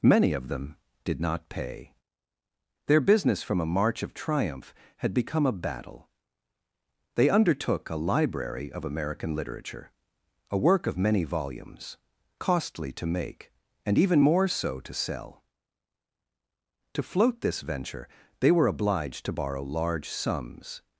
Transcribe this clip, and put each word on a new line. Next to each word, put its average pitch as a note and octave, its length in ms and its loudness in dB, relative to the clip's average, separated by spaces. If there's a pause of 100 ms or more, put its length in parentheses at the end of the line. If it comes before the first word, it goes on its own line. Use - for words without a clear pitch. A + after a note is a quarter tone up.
Many D#3 300 6
of C2 140 -4
them C#2 300 -6 (260)
did D2+ 180 -2
not E2 300 -2
pay. B1+ 420 -8 (960)
Their D3+ 140 6
business D#3+ 400 4
from F#2 180 0
a E2 60 0
march G2+ 360 0
of G2 120 -6
triumph F#2 600 -4 (240)
had G2+ 160 -2
become C#3 320 0
a B2+ 60 2
battle. C#2 560 -8 (1080)
They B2+ 120 6
undertook C#3 640 2
a D#2+ 80 -2
"Library D#2 720 -2
of E2 140 -8
American D2+ 500 -4
Literature," A#1 560 -8 (580)
a G2+ 80 -2
work F3 280 2
of E2 120 -2
many G2 260 2
volumes, C#2 760 -8 (400)
costly D#2+ 560 -2
to - 120 -6
make E2 460 -4 (340)
and G#2 120 4
even F3 240 6
more E3 280 6
so C2+ 340 -4
to - 120 -14
sell. A#1 480 -8 (1500)
To - 80 -2
float A#3 400 0
this F2+ 200 -2
venture C2+ 460 -6 (320)
they C#3 120 6
were E3+ 160 4
obliged F2 580 -2
to F#2 80 -2
borrow C#2 320 -2
large D#2+ 460 -2
sums. - 720 -6 (180)